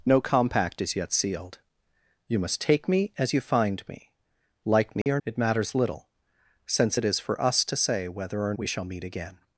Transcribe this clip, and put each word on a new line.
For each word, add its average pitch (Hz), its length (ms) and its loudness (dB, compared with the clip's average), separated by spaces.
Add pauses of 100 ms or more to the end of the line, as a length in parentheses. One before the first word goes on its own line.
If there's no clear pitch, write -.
No 135 140 6
compact 120 640 2
is 92 140 -4
yet 87 180 -2
sealed; 90 460 -4 (680)
you 113 120 0
must 90 200 -4
take - 280 2
me 190 320 0
as 131 140 0
you 139 80 2
find 107 460 0
me, - 260 -16 (520)
like 110 300 2
me - 160 0
or 143 140 0
it 117 140 -6
matters 113 360 0
little, 110 320 0 (600)
since - 320 2
it 113 80 0
is 101 140 0
for - 220 -4
us 127 240 2
to 135 120 -4
say 98 300 -2
whether 98 360 -4
or 104 140 0
we 104 80 -4
shall - 180 -4
meet 90 200 -6
again. 90 340 -8 (200)